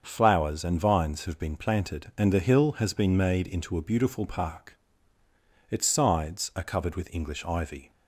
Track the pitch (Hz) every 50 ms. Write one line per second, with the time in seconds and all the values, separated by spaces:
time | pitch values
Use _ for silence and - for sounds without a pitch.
0 | _ - - - 113 110 101 85 76 76 76 78 - 85 87 82 85 107 104 92
1 | 80 76 73 - - 92 80 _ 82 78 78 - - 113 110 104 90 - - 73
2 | - - _ - 104 98 92 98 82 123 127 139 151 151 143 - 110 95 - -
3 | 104 95 92 95 95 92 92 92 90 - - 85 - - 90 82 78 - 110 117
4 | 127 123 - - 104 - - - 87 80 82 - _ - - _ _ _ _ _
5 | _ _ _ _ _ _ _ _ _ _ _ _ _ _ 107 92 - - - -
6 | 143 117 87 80 78 78 90 - - - _ 98 90 - - 95 82 87 78 92
7 | 87 - - 87 78 71 73 - - 85 85 85 82 - 73 69 - _ _ _
8 | _